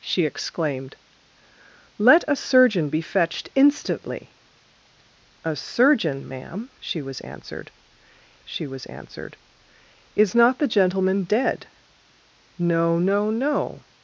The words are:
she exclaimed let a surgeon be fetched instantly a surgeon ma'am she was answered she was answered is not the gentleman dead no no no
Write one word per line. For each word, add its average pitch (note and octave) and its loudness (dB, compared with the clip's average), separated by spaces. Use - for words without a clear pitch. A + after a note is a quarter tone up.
she - 0
exclaimed C#3 -4
let C4+ 6
a C#4+ 2
surgeon A3 4
be D#3 0
fetched - -2
instantly C4+ 0
a D#3 -4
surgeon F3 0
ma'am C#3 -8
she - -6
was C3+ -8
answered - -10
she - -8
was C3 -10
answered - -12
is G#3 2
not A#3+ 4
the D4+ 0
gentleman F#3+ 2
dead A#3 0
no E3+ 2
no G3+ 0
no A3 -2